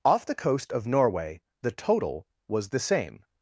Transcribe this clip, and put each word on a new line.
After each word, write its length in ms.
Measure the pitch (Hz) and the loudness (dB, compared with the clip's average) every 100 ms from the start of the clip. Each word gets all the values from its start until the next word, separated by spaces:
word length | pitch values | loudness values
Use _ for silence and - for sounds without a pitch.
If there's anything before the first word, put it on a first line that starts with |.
Off 220 | 131 220 | 4 2
the 80 | - | 0
coast 400 | 285 156 135 - | -2 0 -2 -2
of 160 | 127 110 | -6 0
Norway, 540 | 139 123 90 78 80 _ _ | 4 4 2 -6 -10 _ _
the 100 | 123 | -6
total 540 | - - 220 78 73 - _ - | -4 0 0 0 -6 -12 _ -4
was 220 | 107 101 | -4 -2
the 100 | 131 | -4
same." 460 | - 190 82 50 _ _ | 0 0 -2 -14 _ _